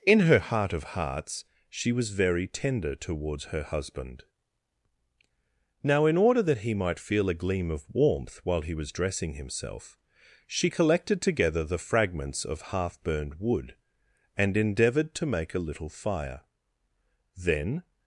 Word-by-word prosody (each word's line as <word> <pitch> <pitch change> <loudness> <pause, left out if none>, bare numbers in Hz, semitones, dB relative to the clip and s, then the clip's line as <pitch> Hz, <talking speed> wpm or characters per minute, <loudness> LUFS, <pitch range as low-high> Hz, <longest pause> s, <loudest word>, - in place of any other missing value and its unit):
In 210 +2 +9
her 165 -4 +8
heart 105 -5 -1
of 85 - -3
hearts - - -5 0.2
she 120 - -1
was 120 -2 0
very 95 -2 +1
tender 130 0 -2
towards 75 -3 -6
her - - -5
husband. 65 -1 -8 1.6
Now, 145 +2 +5
in 160 +2 +4
order 235 +5 +7
that 150 - +2
he 115 +2 -2
might 90 -5 -1
feel 105 -2 +1
a 90 - 0
gleam 90 0 -2
of 75 -1 -7
warmth 65 -3 +2
while 85 -3 0
he 80 +3 -6
was 75 -1 -6
dressing 90 -3 -2
himself, 70 -3 -9 0.5
she 175 - +2
collected 175 +4 +3
together 85 - +2
the 75 - -4
fragments 85 - 0
of - - -8
half 90 0 -3
burned 75 -2 -3
wood, 105 - -2 0.6
and 100 0 +2
endeavoured 115 +9 +3
to 170 - -2
make 80 - -3
a 90 - -2
little 75 0 -8
fire. 65 -3 -6 0.9
Then 90 - -1
95 Hz, 150 wpm, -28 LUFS, 80-125 Hz, 1.6 s, In